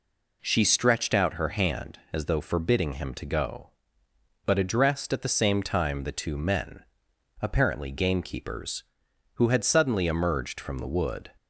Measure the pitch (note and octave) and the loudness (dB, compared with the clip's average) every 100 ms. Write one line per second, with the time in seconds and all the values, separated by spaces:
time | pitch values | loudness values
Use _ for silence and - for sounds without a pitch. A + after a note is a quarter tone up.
0 | _ _ _ _ - - G#2 - B2 A#2 | _ _ _ _ 0 2 2 4 2 2
1 | - G#2+ F2 E2 D#2 G#2 F#2 A#1+ - - | 2 2 2 0 -4 0 -2 -2 -8 -16
2 | _ D#2+ D2+ D#2+ - F2 E2 E2 D#2 C2+ | _ -4 0 -2 0 -2 2 2 0 -2
3 | C#2+ B1 C#2+ D#2 C2+ - - _ _ _ | -6 -6 -2 -2 -2 -6 -16 _ _ _
4 | _ _ _ _ - G2 F#2 A2+ C3+ C#3 | _ _ _ _ 0 0 2 2 2 0
5 | - C3 - - G#2+ G2+ F#2+ F#2+ D#2 C#2+ | -4 -4 -2 2 2 2 0 0 0 -2
6 | C#2 - - C#2+ E2 F#2+ - - _ _ | -4 -6 -6 -2 0 -2 -4 -14 _ _
7 | _ _ _ - G#2+ - A#2+ B1 C#2 C#2 | _ _ _ -8 -2 2 2 2 -6 0
8 | F#2 F#2 - - - A1 - - _ _ | 2 2 -2 -8 -6 -8 -8 -10 _ _
9 | _ _ _ - A#2 B2 - D#3+ D3 G#2+ | _ _ _ 0 4 4 4 2 4 2
10 | E2+ D#2+ F2 D2 B1 - - C2+ B1 E2+ | 2 2 2 0 -4 -10 -8 -6 -2 -2
11 | D2 G1+ - _ | -2 -4 -12 _